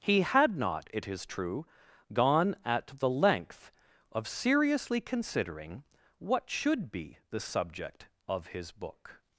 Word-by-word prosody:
He 200 -1 +5
had 260 - +5
not, 90 - -3
it 110 -1 -5
is 95 -2 -7
true, 90 -2 -5 0.4
gone 155 +10 +4
at 120 0 0
the 135 -1 -1
length 145 +11 +2 0.4
of - - -4
seriously 285 -2 +2
considering 90 - -4 0.4
what 250 +6 -1
should 280 - 0
be 85 -7 -10
the - - -4
subject 85 -2 -5 0.2
of 95 -3 -4
his 85 -2 -9
book. - - -14
135 Hz, 135 wpm, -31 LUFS, -, 0.4 s, He